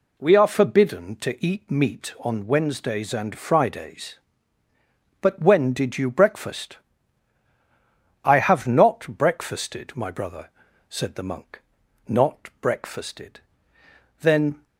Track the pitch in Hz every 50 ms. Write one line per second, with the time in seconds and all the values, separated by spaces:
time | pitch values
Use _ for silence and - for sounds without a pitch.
0 | _ _ _ _ 131 156 190 208 208 208 - - 208 127 - 196 208 - - 87
1 | 87 90 110 _ - 135 120 - - 170 190 202 _ _ 143 143 143 110 - -
2 | - - - - - 120 113 107 101 104 135 151 160 151 131 - - 123 110 104
3 | 107 98 - 110 107 107 101 - - - 170 156 135 104 - 85 80 76 - -
4 | - - - _ _ _ _ _ _ _ _ _ _ _ _ _ _ _ _ _
5 | _ _ _ _ - 190 - - 160 175 214 170 131 131 127 - 135 127 - -
6 | 135 127 120 - 190 208 - - - - - - - _ - _ _ _ _ _
7 | _ _ _ _ _ _ _ _ _ _ _ _ _ _ _ _ _ _ _ _
8 | _ _ _ _ - 139 143 139 - - 190 139 - 131 120 143 196 233 226 _
9 | - - 107 - 139 170 170 - - - - - - - - - - - - 127
10 | 107 92 90 - 104 87 85 80 - - _ _ _ _ _ _ _ _ - -
11 | 127 101 - - 92 95 87 - - _ - - _ _ _ _ _ _ _ _
12 | _ - 101 117 131 156 - _ _ - _ _ - 127 117 - - - - -
13 | - - - - - - _ - _ _ _ _ _ _ _ _ _ _ _ _
14 | _ _ _ _ - 160 156 151 151 147 147 - _ _ _